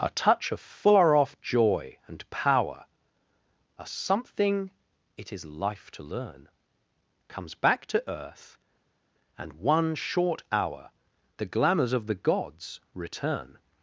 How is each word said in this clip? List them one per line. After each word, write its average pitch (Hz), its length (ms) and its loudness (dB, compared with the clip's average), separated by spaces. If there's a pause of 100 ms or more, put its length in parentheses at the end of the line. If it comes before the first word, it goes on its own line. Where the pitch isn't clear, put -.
A - 120 0
touch - 360 2
of - 80 -4
far 185 560 4
off 147 260 2
joy 98 540 2 (120)
and 82 240 -14
power, 98 540 0 (920)
A - 80 -16
something 202 840 -2 (440)
it - 160 -12
is 85 140 -10
life 87 460 -6
to - 100 -16
learn, 78 480 -10 (760)
Comes 90 260 -10
back - 320 0
to - 240 -2
earth, 73 480 -12 (800)
and 80 180 -10
one 156 420 0
short - 560 -2
hour 76 380 -2 (480)
The 104 60 -4
glamours 131 480 2
of 110 140 -2
the 107 80 -2
gods 95 640 -2 (160)
return. 87 640 -6 (240)